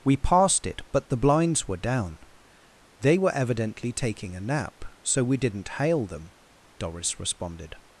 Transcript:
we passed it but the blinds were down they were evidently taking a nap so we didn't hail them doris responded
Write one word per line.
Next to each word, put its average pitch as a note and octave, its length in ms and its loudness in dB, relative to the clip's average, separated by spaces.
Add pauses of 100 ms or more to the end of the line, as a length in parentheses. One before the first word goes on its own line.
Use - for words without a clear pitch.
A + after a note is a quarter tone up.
we C3+ 140 6
passed F3+ 480 4
it F2+ 160 -8 (100)
but - 180 0
the C3 80 0
blinds D3+ 500 4
were F#2+ 100 -4
down G#2 420 -4 (800)
they D3+ 180 6
were F#3+ 160 2
evidently A#2+ 580 -2
taking G#2 440 -6
a F#2 60 -10
nap A#2 440 -4 (180)
so - 200 0
we C3 140 2
didn't G#2 320 -2 (100)
hail D3+ 260 2
them D#2+ 300 -12 (420)
doris E2+ 420 -6
responded E2 580 -8 (240)